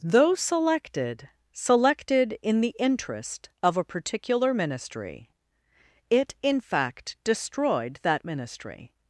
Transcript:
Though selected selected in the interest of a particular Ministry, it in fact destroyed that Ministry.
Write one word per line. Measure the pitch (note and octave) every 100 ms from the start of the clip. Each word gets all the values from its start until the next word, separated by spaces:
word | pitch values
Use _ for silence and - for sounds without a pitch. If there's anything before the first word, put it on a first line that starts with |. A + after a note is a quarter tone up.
Though | E3 A3+ D#4
selected | F#4 - E4+ D#4+ D#4+ - C#3+ A#2+ A#2 - _ _
selected | - - A#3+ C4 D4 - C4 B3 -
in | G#3+ A3
the | A#3 -
interest | C4 C4 - G#2+ - - - _
of | F3+ F3
a |
particular | E3 F3 - G#3+ - B3 C4
Ministry, | B3 D#3+ B2+ - A2+ F#2+ C#2 - _ _ _ _ _ _ _ _
it | A#3+ C#4 -
in | C#4 C#4
fact | - D#3+ B2+ - - -
destroyed | - A3 - - C#4+ D3+ A#2 C#3+
that | F3 D#3
Ministry. | E3+ D3 A#2+ - - C#2 - _